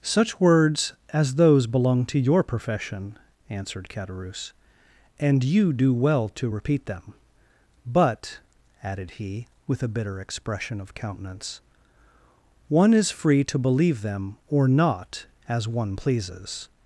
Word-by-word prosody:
"Such 225 -2 +1
words 160 -4 +5 0.2
as 150 -4 +1
those 150 -6 +6
belong 125 +1 +2
to 145 +4 -1
your 145 +8 +4
profession," 105 - -7 0.3
answered 95 -2 -9
Caderousse, 95 -2 -10 0.7
"and 140 -3 +3
you 175 +5 +3
do 130 0 +3
well 130 -1 +2
to 125 +4 -5
repeat 115 +6 -3
them; 95 -5 -11 0.7
but," 130 -1 +1 0.4
added 95 -3 -9
he, 105 +5 -10 0.2
with 135 -2 -3
a 115 -3 -4
bitter 100 -5 -6
expression 105 +2 -7
of 95 -1 -15
countenance, 95 -2 -10 1.1
"one 185 +9 +6
is 215 -4 +4
free 140 -3 +3
to 145 - -2
believe 130 0 +2
them 100 -1 -7
or 140 -3 +3
not, 135 - +1 0.2
as 115 -2 -2
one 115 -4 -4
pleases." 100 -6 -5
120 Hz, 130 wpm, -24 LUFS, 100-145 Hz, 1.1 s, those